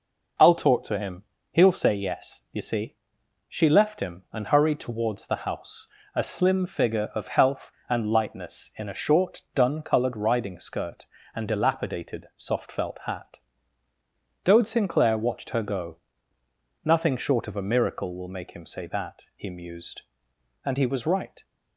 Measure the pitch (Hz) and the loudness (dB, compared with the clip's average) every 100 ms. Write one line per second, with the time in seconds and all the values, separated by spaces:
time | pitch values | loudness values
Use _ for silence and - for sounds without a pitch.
0 | _ _ _ - 160 170 147 123 - 101 | _ _ _ 6 6 8 4 2 0 -4
1 | 98 90 _ _ _ - 185 - 120 104 | -4 -8 _ _ _ 6 6 6 2 2
2 | 95 85 - - _ 107 - 107 113 _ | -2 -4 -6 -10 _ -6 -2 -4 -4 _
3 | _ _ _ _ _ - 156 165 214 - | _ _ _ _ _ 0 4 6 4 -2
4 | 90 90 _ 113 101 143 156 147 - 113 | -6 -8 _ -8 2 4 4 -2 -6 -4
5 | 113 101 - 98 - 85 - - - _ | -4 -4 -6 -4 -4 -6 -6 -10 -10 _
6 | _ 123 - - 185 190 180 - 120 110 | _ -4 -2 2 2 2 -2 0 0 0
7 | 104 110 - - 135 139 - _ _ 120 | -2 -6 -2 4 4 2 -12 _ _ -2
8 | 107 113 110 - 90 - - - 104 - | 2 0 0 -8 -8 -8 -10 -8 -8 -6
9 | - 156 180 - _ - 127 156 - 127 | 2 2 2 -8 _ 0 2 0 0 0
10 | 131 117 107 123 107 90 - 107 87 - | 0 -2 0 0 -2 -8 -8 -6 -6 -10
11 | - - - - 107 104 123 127 104 87 | -20 -20 -12 -8 -4 0 0 0 -6 -6
12 | - 80 - - - 107 - - 90 - | -6 -12 -12 -12 -4 -4 -4 -6 -6 -6
13 | - 95 - - _ _ _ _ _ _ | -8 -8 -12 -20 _ _ _ _ _ _
14 | _ _ _ _ - 220 214 233 196 - | _ _ _ _ 4 4 4 0 0 2
15 | 120 110 117 101 - 117 104 98 85 80 | 2 2 -2 -4 -4 -4 -2 -4 -6 -12
16 | _ _ _ _ _ _ _ _ 151 160 | _ _ _ _ _ _ _ _ 0 2
17 | 160 127 - 123 - 98 98 123 107 - | 2 -2 0 0 0 -6 0 0 0 -2
18 | 95 90 90 95 87 90 82 - 85 101 | -6 -6 -8 -8 -10 -12 -10 -8 -6 -6
19 | 87 - - _ 98 90 87 85 - - | -6 -12 -20 _ -10 -8 -10 -10 -12 -14
20 | _ _ _ _ _ _ 139 131 123 131 | _ _ _ _ _ _ -6 -2 -2 0
21 | 151 185 127 - _ _ _ | -2 -2 -4 -16 _ _ _